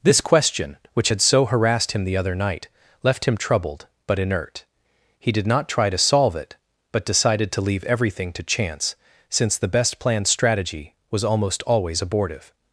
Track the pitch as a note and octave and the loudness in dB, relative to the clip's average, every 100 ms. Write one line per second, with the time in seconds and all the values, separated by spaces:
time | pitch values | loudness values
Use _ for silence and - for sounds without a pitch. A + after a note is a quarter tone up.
0 | D#3+ A3+ - D#3+ - - D2 C#2+ _ - | 4 4 4 4 4 -4 -8 -10 _ -2
1 | - G#2+ - C3 B2 A#2+ A2+ A#2 - G#2+ | 0 2 4 4 4 2 2 2 0 -2
2 | F#2+ F#2 F#2 F2+ G2+ E2+ - _ _ _ | 0 0 -2 -2 -2 -4 -10 _ _ _
3 | C3 B2+ - A2+ - A2+ E2 D2 - _ | 0 2 0 0 0 0 0 -10 -16 _
4 | - F#2+ F#2+ F#2+ - - _ _ _ _ | -4 -2 0 -2 -4 -16 _ _ _ _
5 | _ _ - G#2+ G2+ B2+ D3 - G#2 F#2 | _ _ -2 0 0 0 0 0 0 2
6 | - C#3+ B2+ D#2+ - - _ _ _ A2+ | 2 4 2 0 -12 -18 _ _ _ -4
7 | - G2+ A#2+ G#2+ G#2 - G2 G2 - A#2+ | -2 0 2 2 -2 -2 -2 -2 -2 0
8 | A#2 - F2+ E2+ F2 - F#2+ D2+ - - | -2 -2 -8 -8 -6 -4 -4 -4 -8 -8
9 | _ _ _ - A2+ - G2 A#2 A#2+ - | _ _ _ -2 -2 0 0 0 0 -2
10 | B2+ A2 G2 - A#2+ G#2+ F2+ D#2 D2 _ | -2 0 0 0 2 2 -2 -8 -14 _
11 | _ G#2+ G#2+ A2 G2+ - - A#2 F2 D#2+ | _ -2 0 0 0 -2 0 0 0 -4
12 | F#2 G#2 F#2+ D2 - _ _ | -2 -2 -2 -6 -18 _ _